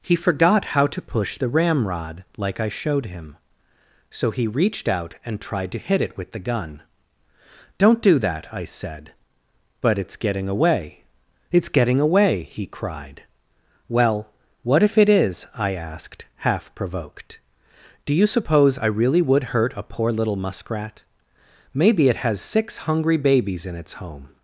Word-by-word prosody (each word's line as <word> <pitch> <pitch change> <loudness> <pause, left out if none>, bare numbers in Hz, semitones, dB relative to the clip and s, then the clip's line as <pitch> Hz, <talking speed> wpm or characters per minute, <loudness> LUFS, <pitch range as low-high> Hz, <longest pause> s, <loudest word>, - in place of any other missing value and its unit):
He 175 - +2
forgot 175 +3 +3
how 140 0 +2
to - - -5
push 105 -4 -4
the 125 -3 -2
ramrod 95 - -1
like 100 +1 -4
I 110 -1 -1
showed 140 +3 -2
him, 85 -6 -13 0.7
so 115 - -1
he 115 0 -2
reached 175 - -1
out 85 -2 -2
and 110 -3 -6
tried 95 -4 -6
to - - -4
hit 195 +1 0
it - - -3
with 95 -1 -10
the 110 - -8
gun. 90 -8 -6 1.0
"Don't 225 +4 +6
do 180 -7 +6
that!" 80 -8 -3
I - - -6
said. 75 -1 -7 0.7
"But 110 -4 +2
it's 95 - -4
getting 100 -3 -3
away! 100 - 0 0.5
It's 175 -1 +4
getting 125 +2 +3
away!" 155 - +3
he - - -8
cried. 70 -3 -10 0.7
"Well, 110 -3 +1 0.3
what 135 +8 +3
if 210 +1 +3
it 210 0 +7
is?" 160 - +3
I 100 -3 -2
asked, 80 -3 -10
half - - -2
provoked. 90 -5 -9 0.7
"Do 145 - 0
you 195 +7 +5
suppose 150 - +3
I 110 - -2
really 120 +10 +3
would 135 -5 +1
hurt 115 +1 +1
a - - -7
poor 115 0 -2
little 110 -2 -1
muskrat? 105 +3 -7 0.7
Maybe 160 - +5
it 120 - +2
has 110 -6 -1
six 220 - +1
hungry 160 +1 +1
babies 125 - +1
in 90 -2 -7
its 85 -2 -7
home." 70 -7 -13
115 Hz, 160 wpm, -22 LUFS, 95-155 Hz, 1.0 s, it